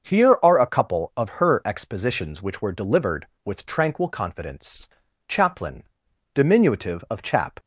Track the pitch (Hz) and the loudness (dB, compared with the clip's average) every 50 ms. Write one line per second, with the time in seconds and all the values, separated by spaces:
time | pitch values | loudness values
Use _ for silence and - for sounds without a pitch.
0 | _ - 185 208 240 262 240 - - 170 180 139 123 120 - 135 110 - 92 82 | _ 0 2 4 6 6 6 6 6 4 6 6 2 2 2 -2 0 0 -2 -4
1 | 80 - _ - 117 107 - - 175 175 139 - _ 107 104 - - _ 113 95 | -4 -6 _ -6 -6 -6 -2 0 2 2 2 2 _ -4 -6 -6 -8 _ -8 -4
2 | 101 123 123 - 92 76 76 76 90 98 - - - 101 87 - 101 98 131 185 | -4 -2 -2 -4 -6 -8 -10 -8 -8 -8 -6 -6 -6 -6 -6 -6 -2 0 0 0
3 | 143 92 82 73 - _ _ _ _ 101 95 - - - - - 156 156 143 - | 0 0 -4 -6 -10 _ _ _ _ -8 -8 -8 -10 -8 -2 -2 -2 -2 -2 -6
4 | 180 170 - - 98 87 - - 80 78 67 - - - - - - _ _ _ | -6 -6 -4 -6 -8 -8 -6 -10 -12 -12 -12 -12 -14 -14 -14 -16 -18 _ _ _
5 | _ _ _ _ _ - - - 196 180 175 - 90 73 65 - - _ _ _ | _ _ _ _ _ -6 0 0 0 0 0 -6 -10 -10 -10 -12 -20 _ _ _
6 | _ _ _ _ _ _ _ 139 139 156 202 240 220 151 107 - - - 87 87 | _ _ _ _ _ _ _ 2 4 4 6 6 6 4 2 0 -4 -6 -6 -8
7 | - _ 113 101 - - - 107 80 - _ - _ | -6 _ -8 -8 -4 -2 0 0 -2 -2 _ -18 _